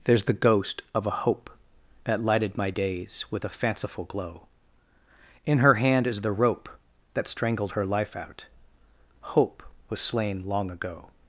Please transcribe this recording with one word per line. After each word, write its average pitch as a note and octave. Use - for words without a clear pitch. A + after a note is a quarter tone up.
There's A#2
the A2+
ghost G#2
of G#2
a G2+
Hope -
That A2+
lighted A2
my G2
days F#2
with G2+
a G2+
fanciful -
glow. F2
In D3
her C3+
hand B2+
is G#2
the G#2+
rope A2
That A2
strangled G#2+
her G2+
life G#2
out. -
Hope -
was A2
slain G2+
long G2
ago. F2